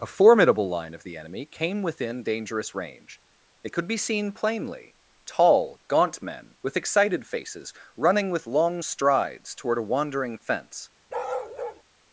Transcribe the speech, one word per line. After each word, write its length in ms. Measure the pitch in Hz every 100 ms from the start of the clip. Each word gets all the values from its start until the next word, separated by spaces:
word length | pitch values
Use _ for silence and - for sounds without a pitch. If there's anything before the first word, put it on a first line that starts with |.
A 60 | 113
formidable 600 | - 202 233 151 107 98
line 280 | 85 82
of 80 | 82
the 120 | 92
enemy 300 | 82 80 95
came 380 | 143 - 165 208
within 400 | 185 - 117 123
dangerous 500 | 113 110 107 110 104
range. 480 | 95 85 62 - - _ _ _ _
It 80 | 107
could 160 | - 170
be 80 | 226
seen 340 | - 214 208
plainly 640 | 202 214 226 127 71 - _ _ _
tall, 560 | - - 175 113 76 - _
gaunt 340 | 147 170 -
men 320 | 92 67 57 _
with 140 | 135 -
excited 500 | - 208 202 170 -
faces 460 | 87 - 87 71 - -
running 340 | - 151 208 196
with 160 | 170
long 380 | 117 135 170 175
strides 760 | 165 - 139 135 87 62 -
toward 240 | - 120 117
a 40 |
wandering 540 | 104 131 151 135 127 113
fence. 520 | - 101 - - - _ _ 480 508 508 427 466 480 - _ _ _